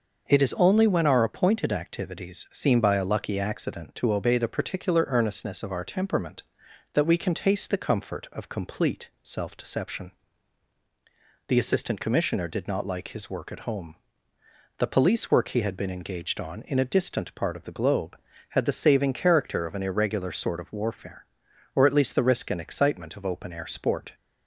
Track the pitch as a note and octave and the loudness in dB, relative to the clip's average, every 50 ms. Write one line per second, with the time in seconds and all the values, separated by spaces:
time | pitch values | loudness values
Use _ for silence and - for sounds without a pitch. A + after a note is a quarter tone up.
0 | _ _ _ _ _ - D3 C#3 C#3+ B2 - - F#3 F#3 G3+ A3 A3+ G#3+ F#3 E3+ | _ _ _ _ _ 2 4 6 6 2 4 4 4 6 6 6 4 4 4 4
1 | D#3+ D3+ C3+ B2 A2+ A2 - - - F#3 A3 - - A#2+ G#2 E2+ E2 _ - - | 4 4 4 4 2 2 0 0 2 2 2 2 0 -2 -2 -4 -4 _ -6 -6
2 | F#2+ F2 F#2+ - F#2 F2 - - - _ - - - C#3+ B2 A#2 A2 G#2 G2+ G2 | -6 -6 -6 -10 -8 -6 -6 -6 -6 _ -4 0 2 4 4 6 6 4 4 2
3 | F#2+ F#2+ G#2 G#2 - - G2+ G2 G2 G#2 G#2+ - - G#2 - F2 E2 - _ - | 2 0 0 0 0 -2 -2 -2 -2 -2 -2 -2 -4 -4 -4 -8 -12 -12 _ -2
4 | - A2+ G#2 G2+ G2 A#2+ B2 A#2+ A#2 A2+ - - - - - F3+ - - E3+ E3 | 0 0 0 2 2 2 2 2 0 0 -2 -4 -4 -2 -6 -4 -2 0 2 2
5 | - - C3 A#2+ A2+ G#2+ - - - G#2 F#2+ - - F#2+ G2 F2+ F2 - - F#3+ | 2 2 2 2 2 2 -2 -2 -4 -2 -2 -2 -2 -2 -4 -6 -6 -6 -4 -6
6 | F#3+ F#3+ - B2+ F2 D#2 - - - _ _ _ _ - - - _ _ _ D3 | -4 -2 -2 -2 -2 -4 -10 -14 -20 _ _ _ _ -20 -20 -20 _ _ _ 0
7 | D3 E3 E3+ E3+ - F#3 E3+ - - G3 G3+ - - - - - - - A#2+ G2 | 4 4 2 2 2 -2 -2 2 2 0 2 2 2 0 0 -2 0 0 0 0
8 | - - F2 - - - - - - _ - G#2 F#2 - - - F3 C#3+ - - | 0 -6 -10 -10 -10 -10 -10 -12 -10 _ -6 -6 -6 -6 -2 0 0 0 0 -4
9 | - - _ _ _ - - - F2 E2+ - - - - - G#2+ F#2+ - - - | -12 -20 _ _ _ -8 -6 -6 -6 -8 -8 -10 -8 -4 -4 -4 -4 -6 -8 -10
10 | F2+ F2 _ _ _ _ _ _ _ _ _ _ _ _ _ _ _ _ _ _ | -10 -14 _ _ _ _ _ _ _ _ _ _ _ _ _ _ _ _ _ _
11 | _ _ _ _ _ _ _ _ _ - C3 A#2+ - - - A2+ - - A2 - | _ _ _ _ _ _ _ _ _ 2 2 2 4 4 0 0 0 -2 -4 -4
12 | - A2 A#2 D#3 E3+ - - G2+ F2 E2+ - G#2 F2+ - G2 F#2+ G2 G2+ F#2 F2+ | -2 0 0 0 0 0 -2 -2 -4 -4 -6 -6 -4 -4 -4 -4 -2 -4 -6 -6
13 | - - - G#2 - - F#2+ F2 D2+ - - - - B2 A2 G2 E2+ E2 D#2+ _ | -8 -10 -8 -8 -6 -6 -6 -10 -8 -10 -12 -10 -8 -6 -6 -6 -8 -12 -16 _
14 | _ _ _ _ _ _ _ _ _ _ _ _ _ _ _ _ B2 - - C3+ | _ _ _ _ _ _ _ _ _ _ _ _ _ _ _ _ -4 2 4 4
15 | C3 E3 A#3 A3+ - - D3+ B2+ - - - B2 G2+ G#2 F#2+ F#2+ G#2 F#2 F#2 F#2 | 4 4 2 2 2 2 2 2 2 2 -2 0 0 0 -2 -4 -4 -4 -4 -6
16 | F2 - F#2+ F2 E2+ - - - E2 D#2+ E2+ G#2 - - C3+ C3 C3 B2+ - F#3 | -6 -6 -8 -6 -4 -4 -4 -4 -6 -8 -8 -10 -6 -2 0 0 0 2 0 0
17 | F3 - - A2+ F2 - _ - - F2+ E2 E2+ - - E2+ - A#2 C3+ D3 G#2 | 0 2 -2 -2 -6 -6 _ -4 -4 -4 -4 -6 -12 -12 -6 -2 0 0 0 0
18 | E2 E2 - - _ _ _ - _ _ - C#3 A#2+ D3 C3+ - - D#3 C#3 C3 | -2 -6 -12 -20 _ _ _ -20 _ _ -2 0 0 2 0 4 4 4 4 4
19 | C#3 C#3 B2+ - - F3+ F3 D3+ - - - F2+ E2+ E2 E2+ G2 F#2+ F#2+ F#2 G#2 | 2 0 -2 0 2 4 4 4 2 0 -4 -4 -4 -4 -4 -4 -4 -2 0 0
20 | G#2+ G2+ G#2+ G2+ F2+ F2+ - - - - E2+ E2 F2 - - G#2 G#2 A2+ A2+ - | 0 0 0 -2 -4 -4 -4 -2 -2 -2 -4 -4 -8 -8 -6 -4 -4 -4 -4 -6
21 | - - - - - _ _ _ _ _ _ _ _ _ _ C#3 C3 C#3+ C3 D3 | -16 -18 -18 -18 -20 _ _ _ _ _ _ _ _ _ _ 4 4 6 6 4
22 | C#3 - - - A#2+ B2+ B2 - - - G2 F2 E2 - - - C#3+ C#3+ - - | 2 4 2 4 4 4 2 2 0 -2 -4 -4 -4 -4 0 2 2 0 0 -4
23 | E2+ D#2+ - G2+ F#2 F#2+ F2+ - - F2+ E2+ E2 E2 - - - - - F#2 E2 | -10 -12 -12 -6 -4 -4 -4 -4 -8 -10 -10 -8 -4 -4 -4 -2 0 -2 -2 -2
24 | - - - _ _ _ _ _ _ | -6 -14 -20 _ _ _ _ _ _